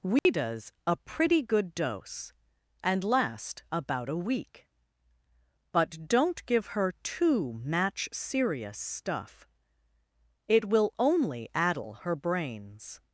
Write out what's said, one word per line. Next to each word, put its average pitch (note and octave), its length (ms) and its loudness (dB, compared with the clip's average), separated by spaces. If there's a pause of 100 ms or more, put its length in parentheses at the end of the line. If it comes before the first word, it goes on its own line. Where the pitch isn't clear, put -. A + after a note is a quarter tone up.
Ouida's F3 680 0 (160)
a E3+ 80 2
pretty D#4+ 480 2
good G#3 320 0
dose - 580 -6 (500)
and F#3+ 220 0
last G3 680 -2
about C3+ 380 -2
a D3+ 80 -2
week. F#3 500 -4 (1080)
But D#3+ 360 0
don't D4+ 380 2
give A#3 220 2
her F#3+ 240 0 (100)
too F3 600 0
match E3+ 500 -2
serious C#3+ 640 -2
stuff. - 680 -8 (1000)
It A3 160 6
will G#3+ 340 2
only A#3 560 2
addle D3+ 480 0
her E3+ 140 0
brains." A#2+ 840 -6 (140)